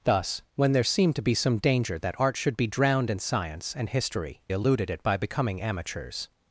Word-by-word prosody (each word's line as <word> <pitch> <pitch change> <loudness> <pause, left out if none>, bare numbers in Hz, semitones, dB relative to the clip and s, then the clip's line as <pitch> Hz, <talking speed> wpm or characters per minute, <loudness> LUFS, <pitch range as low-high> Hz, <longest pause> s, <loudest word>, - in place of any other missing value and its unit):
Thus, - - +1
when 140 -1 +4
there 130 -2 +4
seemed 170 - +4
to - - -1
be 120 -3 +2
some 120 -3 +2
danger 120 - +2
that 90 +7 -5
art 135 -1 +3
should 145 -7 -1
be 125 - +2
drowned 130 +2 +2
in 100 - -3
science 85 -3 -3
and 115 - -4
history, 130 -2 -3
eluded 100 0 +1
it 90 - -6
by 100 - +2
becoming 105 -2 -3
amateurs. 105 -6 -5
120 Hz, 205 wpm, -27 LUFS, 100-135 Hz, -, when